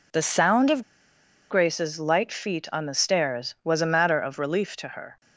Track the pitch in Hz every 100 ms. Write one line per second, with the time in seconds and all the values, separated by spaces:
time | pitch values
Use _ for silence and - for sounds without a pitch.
0 | _ 160 - - 175 226 277 294 - _
1 | _ _ _ _ _ 196 170 160 160 156
2 | 156 170 226 - 208 165 - 160 151 139
3 | - 185 143 123 123 - 160 160 165 160
4 | 170 151 135 139 143 180 202 - 135 -
5 | - - _